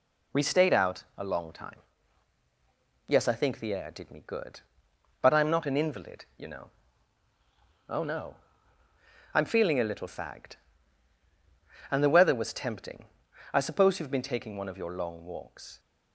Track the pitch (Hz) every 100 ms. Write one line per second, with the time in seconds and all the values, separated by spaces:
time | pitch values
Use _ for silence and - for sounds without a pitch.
0 | _ _ _ 143 143 185 185 120 92 92
1 | - - 101 90 82 80 - - _ _
2 | _ _ _ _ _ _ _ _ _ _
3 | - 139 123 117 139 - 110 95 78 80
4 | 87 76 - 85 - - _ _ _ _
5 | _ _ 131 151 151 139 147 135 156 113
6 | - - - _ 78 69 - _ _ _
7 | _ _ _ _ _ _ _ _ - 131
8 | 156 156 82 - _ _ _ _ _ _
9 | _ - - - 156 226 196 139 110 101
10 | 92 - 80 52 - - _ _ _ _
11 | _ _ _ _ _ _ _ - - 139
12 | 143 165 180 123 110 - 123 104 - -
13 | - _ _ - - 143 139 156 196 190
14 | 143 135 - 120 113 101 98 92 87 90
15 | 87 85 85 85 - - - - _ _
16 | _